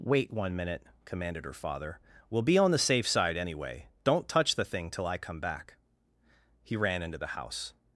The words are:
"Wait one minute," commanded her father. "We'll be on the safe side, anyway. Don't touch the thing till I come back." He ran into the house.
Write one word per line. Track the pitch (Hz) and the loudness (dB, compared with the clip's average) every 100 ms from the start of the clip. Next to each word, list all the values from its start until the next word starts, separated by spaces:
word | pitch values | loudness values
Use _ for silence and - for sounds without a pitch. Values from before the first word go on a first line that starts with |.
"Wait | 87 139 - | 4 2 2
one | 113 95 | -2 -2
minute," | 90 87 85 - _ | -2 -2 -4 -8 _
commanded | - 90 87 82 | -10 -6 -4 -6
her | 69 | -8
father. | - 78 71 76 - - - _ | -8 -6 -4 -6 -10 -18 -20 _
"We'll | 113 | 0
be | 117 185 | 4 6
on | 190 | 6
the | 156 | 4
safe | - 123 110 | 4 2 4
side, | 113 85 85 | 2 2 0
anyway. | 90 78 67 62 - _ | -4 -6 -8 -10 -14 _
Don't | - 165 - | 2 2 2
touch | 160 156 | 2 2
the | - | 0
thing | 107 95 85 | -2 -4 -4
till | - | -4
I | 87 90 | -4 -4
come | - 82 | -6 -6
back." | 87 78 - - _ _ _ _ _ _ _ _ | -6 -6 -12 -20 _ _ _ _ _ _ _ _
He | - | -6
ran | 110 104 90 | 0 2 0
into | 85 78 | -2 -6
the | 71 | -6
house. | - 60 - - _ _ | -6 -8 -8 -10 _ _